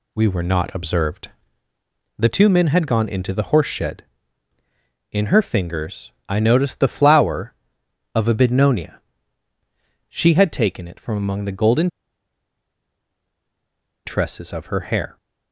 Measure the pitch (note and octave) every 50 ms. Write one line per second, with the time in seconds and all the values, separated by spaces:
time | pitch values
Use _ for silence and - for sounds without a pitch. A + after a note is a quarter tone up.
0 | _ _ _ G#2+ A2 G#2 F2+ F2 E2+ F2 F#2 F2+ E2+ - - E2+ E2 - - F2
1 | D#2+ D#2 - _ - - _ _ _ _ _ _ _ _ _ _ _ _ _ _
2 | _ _ _ - A2 A#2 - - G3+ G#3+ F#3 F3+ F3 D#3 C3+ F3+ D#3+ C3+ A#2+ A2
3 | G#2+ - - F#2+ F#2 - F#2+ G#2 G2+ - - C#3 C#3 - - - E2+ D2+ - -
4 | _ _ _ _ _ _ _ _ _ _ _ _ _ _ _ _ _ _ _ _
5 | _ _ - G#2 G#2+ G#2 D#3 G#3+ G#3 - - G#2 F2+ E2 E2 D#2+ D#2 E2 - -
6 | - - _ _ _ - G2 G#2+ G#2+ A2+ A#2+ B2+ C#3 C3+ - _ C3+ B2+ - -
7 | C#3 C#3+ D#3 D3+ A2+ F2 D2+ D#2 G2+ - _ _ _ _ _ _ _ _ _ _
8 | _ _ _ A2+ G#2+ A2+ A2+ A2 B2+ A#2+ A#2+ C3 C#3 C#3+ C3 F#2 D#2+ - - _
9 | _ _ _ _ _ _ _ _ _ _ _ _ _ _ _ _ _ _ _ _
10 | _ _ - - - E3 D#3 D#3+ G3 F3+ - - A#2+ G2 - - F2 E2+ - -
11 | _ - A2 G2+ G2+ G2 G2 G2+ G2+ G2 G2 F#2+ G#2+ A2 B2 C#3+ F3 F3+ _ _
12 | _ _ _ _ _ _ _ _ _ _ _ _ _ _ _ _ _ _ _ _
13 | _ _ _ _ _ _ _ _ _ _ _ _ _ _ _ _ _ _ _ _
14 | _ - - - F2+ - - - F2+ - - E2 - - G2+ F#2+ - - A#2 G2
15 | E2 - - _ _ _ _ _ _ _